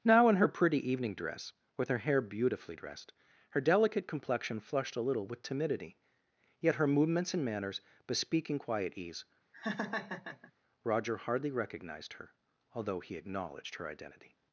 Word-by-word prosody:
Now 230 +1 +10
in 210 - +7
her 205 - +8
pretty 150 -7 +3
evening 125 -5 0
dress, - - -6 0.2
with 130 - -1
her 125 -2 +2
hair 140 +2 +3
beautifully 110 +3 -2
dressed, - - -12 0.4
her 145 - +1
delicate 205 - +5
complexion 125 -6 -2
flushed 135 +5 -2
a 120 - -2
little 115 -4 0
with 120 +3 -10
timidity, 140 +3 -3 0.6
yet 165 -2 +4
her 155 - +4
movements 165 +6 +3
and 175 -6 +1
manners 100 -5 -3 0.3
bespeaking 155 -3 0
quiet 105 -7 -3
ease, 85 -4 -8 1.6
Roger 110 0 0
hardly 130 +5 -1
recognized 90 - -6
her, - - -16 0.4
although - - -3
he - - -10
acknowledged - - -7
her - - -8
identity. - - -13
135 Hz, 150 wpm, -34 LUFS, 115-160 Hz, 1.6 s, Now